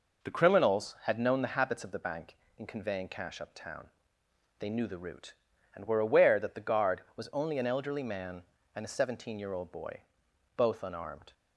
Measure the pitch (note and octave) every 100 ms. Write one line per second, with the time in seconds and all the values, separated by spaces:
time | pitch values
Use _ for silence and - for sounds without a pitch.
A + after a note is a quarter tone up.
0 | _ _ - - E3+ F#3+ A#2+ G2 - -
1 | - A2 A#2+ C3 B2 C#3+ C3 A2+ G2+ F#2
2 | - E2 D#2+ _ _ - A2 A2+ G2 F#2+
3 | F#2 - F2 - E2 - - D2 - _
4 | _ _ _ _ _ _ G#2 A2+ A2 F2+
5 | F2 C2+ - - _ _ _ G2+ G2+ A2
6 | A2 D#3 E3 G#2 G2+ - G#2+ A2 G2 F#2
7 | - - A2 C#3+ D#3+ C#3+ B2 C3 C#3 C#3+
8 | B2 F#2+ F#2 F2+ - _ _ - G#2+ -
9 | B2+ A#2 - G#2+ G2+ F#2 F2 E2 D#2 -
10 | _ _ _ _ _ - A#2+ A2 F#2+ F2
11 | D#2+ C#2+ - _ _